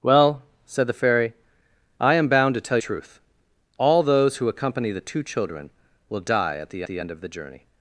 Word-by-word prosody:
"Well," 145 +1 +5 0.2
said 130 -2 -1
the 120 - -2
Fairy, 120 -2 +2 0.7
"I 135 +6 +5
am 160 -3 +3
bound 135 -1 +4
to 115 - -3
tell 125 - -1
truth: 115 - -6 0.6
all 155 +7 +5
those 140 -1 +3
who 125 -3 -2
accompany 125 -2 -3
the 95 -2 -8
two 155 -2 -6
Children 75 - -6 0.4
will - - -5
die 75 - -1
at 75 - -12
the 95 -2 -9
the 90 0 -8
end 85 -1 -8
of 80 - -13
the - - -10
journey." - - -15
125 Hz, 200 wpm, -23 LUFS, 100-140 Hz, 0.7 s, Well